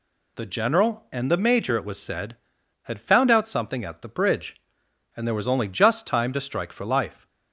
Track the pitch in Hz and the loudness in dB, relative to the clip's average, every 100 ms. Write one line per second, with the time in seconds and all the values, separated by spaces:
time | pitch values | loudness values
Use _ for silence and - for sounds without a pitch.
0 | _ _ _ - 110 - 113 160 226 214 | _ _ _ -12 -8 -4 0 4 2 0
1 | _ 127 127 170 220 247 - 113 101 98 | _ -4 0 2 4 2 2 -2 -2 -6
2 | - 85 107 117 _ _ _ _ - 107 | -6 -6 -6 -10 _ _ _ _ -10 -10
3 | - 208 254 226 214 127 107 127 92 85 | 4 4 6 2 2 -4 -4 -6 -6 -8
4 | 113 - 202 117 - - _ _ _ _ | -10 -2 0 0 -4 -16 _ _ _ _
5 | _ - 117 110 107 131 101 92 208 226 | _ -6 -2 -2 0 0 0 4 4 4
6 | - 123 123 135 - 101 87 - 104 131 | -2 0 0 -4 -6 -6 -8 -8 -2 -2
7 | 104 - _ _ _ | -2 -10 _ _ _